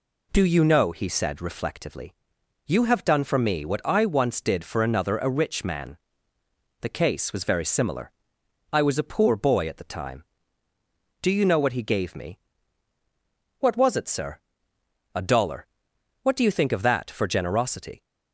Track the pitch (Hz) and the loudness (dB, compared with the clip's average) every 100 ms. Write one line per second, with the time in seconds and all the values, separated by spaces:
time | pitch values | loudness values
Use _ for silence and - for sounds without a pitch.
0 | _ _ _ 196 190 170 156 151 95 82 | _ _ _ 4 6 6 6 4 2 -2
1 | 92 - 76 76 87 - 85 - 73 67 | -4 -2 -4 -4 -8 -6 -8 -8 -14 -12
2 | 73 _ _ _ _ _ - 185 233 240 | -14 _ _ _ _ _ -2 0 2 0
3 | - 151 139 135 113 85 76 104 - 190 | 2 2 2 0 0 0 -2 -4 0 0
4 | 220 147 123 - - 92 - 113 113 110 | 0 0 0 -2 -2 -2 -2 0 2 0
5 | 92 107 131 135 156 - 92 76 65 76 | 0 -2 -2 -2 -2 -4 -6 -6 -10 -16
6 | _ _ _ _ _ _ _ _ 120 - | _ _ _ _ _ _ _ _ -10 -2
7 | 165 78 - 98 - 90 82 - 113 64 | -2 0 -6 -6 -2 -2 -2 -2 -2 -4
8 | 62 _ _ _ _ _ _ 151 147 139 | -12 _ _ _ _ _ _ 0 2 0
9 | - - 214 107 139 110 80 - - 90 | -4 2 2 4 2 2 0 -8 -12 -10
10 | 67 67 - _ _ _ _ _ _ _ | -10 -12 -20 _ _ _ _ _ _ _
11 | _ _ 185 196 196 160 139 123 110 104 | _ _ -2 2 2 4 2 -2 -2 -2
12 | 90 - - - _ _ _ _ _ _ | -2 -8 -14 -16 _ _ _ _ _ _
13 | _ _ _ _ _ _ 262 226 262 - | _ _ _ _ _ _ 0 4 2 2
14 | - - 71 - _ _ _ _ _ _ | -4 -6 -8 -10 _ _ _ _ _ _
15 | _ 92 92 117 92 65 - _ _ _ | _ -8 2 2 2 -4 -14 _ _ _
16 | _ _ 262 262 233 - 139 101 117 113 | _ _ -2 2 2 2 0 2 2 0
17 | - - 98 104 90 104 123 - - - | -4 -4 0 0 0 0 -2 -6 -12 -16
18 | _ _ _ | _ _ _